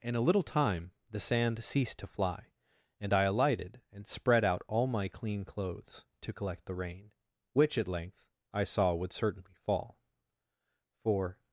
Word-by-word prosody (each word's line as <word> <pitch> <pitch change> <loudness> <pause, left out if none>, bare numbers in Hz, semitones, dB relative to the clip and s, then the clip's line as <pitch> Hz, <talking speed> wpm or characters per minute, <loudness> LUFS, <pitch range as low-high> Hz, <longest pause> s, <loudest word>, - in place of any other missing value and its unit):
"In 120 -1 -3
a 115 - +2
little 185 - +5
time 95 - +1 0.2
the 105 - -4
sand 115 0 +1
ceased 135 -2 0
to 100 - -9
fly, 95 -4 -3 0.5
and 100 -1 -1
I 95 - +7
alighted 110 +2 +2
and 100 +1 -14
spread 120 -3 +4
out 90 -3 +2
all 115 +4 +2
my 105 -6 -1
clean 105 -3 -5
clothes 95 -2 -7 0.2
to - - -6
collect 95 -3 -6
the 95 - -5
rain, 90 +3 -7 0.4
which 150 +1 +5
at 110 -5 +1
length 90 +1 -7 0.2
I - - +2
saw 90 -2 +3
would 90 +2 -4
certainly 95 -4 -3
fall. - - -3 1.0
For 95 -4 0
100 Hz, 165 wpm, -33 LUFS, 95-120 Hz, 1.0 s, I